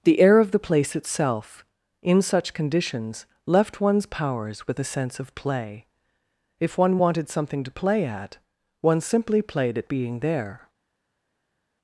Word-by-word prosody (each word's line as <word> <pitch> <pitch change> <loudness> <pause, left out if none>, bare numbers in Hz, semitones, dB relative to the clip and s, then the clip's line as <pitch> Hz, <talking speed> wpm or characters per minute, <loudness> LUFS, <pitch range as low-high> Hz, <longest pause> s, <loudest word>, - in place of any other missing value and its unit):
The 330 -1 +5
air 200 +4 +10
of 220 -2 +4
the 210 0 0
place 150 -3 +1
itself, 135 -8 -3 0.4
in 180 +2 +4
such 185 -2 0
conditions, 140 -9 -3 0.2
left 195 +6 +3
one's 205 0 +2
powers 115 -8 -6
with - - -5
a 135 - -4
sense 130 -1 -5
of 135 -1 -11
play; 115 -6 -6 0.7
if 165 -1 -2
one 185 0 +4
wanted 170 -4 +1
something 145 -3 -4
to 130 - -12
play 195 +2 0
at 100 -5 -10 0.4
one 160 0 +3
simply 220 +2 +1
played 130 - -3
at 115 - -6
being 120 -4 -4
there. 150 -10 -4
155 Hz, 150 wpm, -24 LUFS, 125-185 Hz, 0.7 s, air